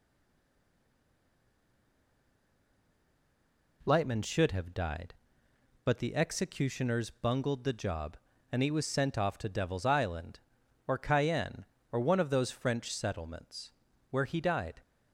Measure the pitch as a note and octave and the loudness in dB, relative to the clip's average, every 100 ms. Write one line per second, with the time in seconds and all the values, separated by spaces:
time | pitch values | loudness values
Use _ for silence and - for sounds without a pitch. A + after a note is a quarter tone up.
0 | _ _ _ _ _ _ _ _ _ _ | _ _ _ _ _ _ _ _ _ _
1 | _ _ _ _ _ _ _ _ _ _ | _ _ _ _ _ _ _ _ _ _
2 | _ _ _ _ _ _ _ _ _ _ | _ _ _ _ _ _ _ _ _ _
3 | _ _ _ _ _ _ _ _ - E3 | _ _ _ _ _ _ _ _ 4 4
4 | C#3 A2+ G2+ - D#3+ G2 F2 F2 E2+ D2+ | 4 0 0 4 4 2 -4 -2 -2 -2
5 | E2+ - _ _ _ _ _ _ - A#2 | -8 -16 _ _ _ _ _ _ 0 0
6 | A#2+ C3+ E3 - F#3 - C3+ - B2 A#2 | 0 0 0 0 -4 0 -2 0 0 0
7 | A2 - A#2 B2+ C3+ C3+ B2+ A#2 G2+ E2 | -2 -2 0 2 0 0 -2 -2 -2 -2
8 | D2+ - _ _ _ B2 C#3 D#3 C#3+ - | -4 -10 _ _ _ 0 2 0 0 0
9 | C#3 B2 G2 - A2 G2 F2+ F#2 B2 C#3+ | 0 2 -2 -2 -4 -2 -2 0 2 2
10 | G#2+ E2+ F2 - _ _ _ _ - C3 | 2 -4 -10 -18 _ _ _ _ -4 -4
11 | - D3 D3+ D#3 - - - _ _ B2 | 2 2 4 0 -2 -8 -16 _ _ -2
12 | B2+ F#3+ D3 C3 B2 - B2+ A#2+ - - | 2 2 4 2 2 -2 -2 -2 -4 -4
13 | G#2 F#2+ E2 D#2+ - - - _ _ _ | -4 -4 -8 -12 -12 -16 -16 _ _ _
14 | _ C3 C3+ E3 F3 D#3 F2 - _ _ | _ -2 -2 0 0 0 -4 -10 _ _
15 | _ | _